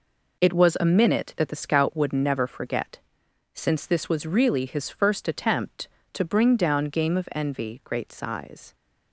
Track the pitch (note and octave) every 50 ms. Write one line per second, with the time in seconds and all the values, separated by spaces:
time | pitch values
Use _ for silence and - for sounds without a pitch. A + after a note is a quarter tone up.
0 | _ _ _ _ _ _ _ _ F#3 F3 E3+ E3+ F3 F3 E3 - E3+ E3+ F3 G3
1 | A#3 E3+ C#3+ A#2 - - - - D#3 - D#3+ - - - D#3 C#3+ C#3 - _ D#3
2 | D3 C#3 C#3 C3+ C#3 C#3+ C#3 C3 B2 - - - B2+ - C3 A#2+ - _ - -
3 | _ _ _ _ _ _ _ _ _ _ _ - - - D#3+ D3+ - - F3 D#3+
4 | - - E3 D3+ - D#3+ E3+ A3+ C4+ B3+ D#3+ C3 C3 C3 - D3 - - - _
5 | G3+ G3+ G#3 - - E3+ D3+ - - A#3 F3+ B2+ G#2 - _ - - _ _ _
6 | _ _ - - F#3 E3 - G#3+ A#3 B3 B3+ G#3 F3+ D#3 D3 C#3+ D3 D3 - D#3+
7 | D#3 D#3+ F3 F#3 F3 - - D3+ D3+ C#3+ C3+ - A#2 G#2+ A2+ B2+ _ - A#2+ B2
8 | A2 _ - - - A2+ A2+ E2+ C#2 - - - - - _ _ _ _ _ _
9 | _ _